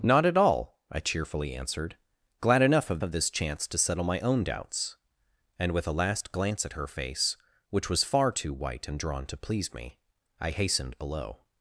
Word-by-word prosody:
"Not 135 Hz, +7 st, +7 dB
at 180 Hz, +1 st, +5 dB
all," 200 Hz, +1 st, +4 dB
I -, -, -3 dB
cheerfully 75 Hz, -4 st, -3 dB
answered, 75 Hz, +5 st, -5 dB, 0.4 s
glad 125 Hz, +3 st, +6 dB
enough 140 Hz, +2 st, +6 dB
of 85 Hz, -, -2 dB
of 85 Hz, -, -3 dB
this 80 Hz, -1 st, +2 dB
chance 75 Hz, -2 st, -2 dB
to -, -, -7 dB
settle 90 Hz, 0 st, +3 dB
my 90 Hz, +1 st, 0 dB
own 120 Hz, -1 st, +2 dB
doubts. -, -, -4 dB, 0.6 s
And 90 Hz, -1 st, 0 dB
with 85 Hz, 0 st, -1 dB
a 80 Hz, -, -2 dB
last 90 Hz, +7 st, -1 dB
glance 100 Hz, +3 st, -1 dB
at -, -, -9 dB
her -, -, -6 dB
face, 65 Hz, +1 st, -1 dB, 0.3 s
which -, -, -1 dB
was -, -, +4 dB
far 135 Hz, -2 st, +3 dB
too 75 Hz, -, -3 dB
white 65 Hz, -, -7 dB
and 75 Hz, +1 st, -6 dB
drawn 70 Hz, -3 st, -4 dB
to -, -, -8 dB
please 105 Hz, -7 st, -4 dB
me, -, -, -13 dB, 0.4 s
I 80 Hz, -, -2 dB
hastened 80 Hz, -9 st, 0 dB
below. 75 Hz, +1 st, -8 dB
85 Hz, 195 wpm, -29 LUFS, 75-110 Hz, 0.6 s, Not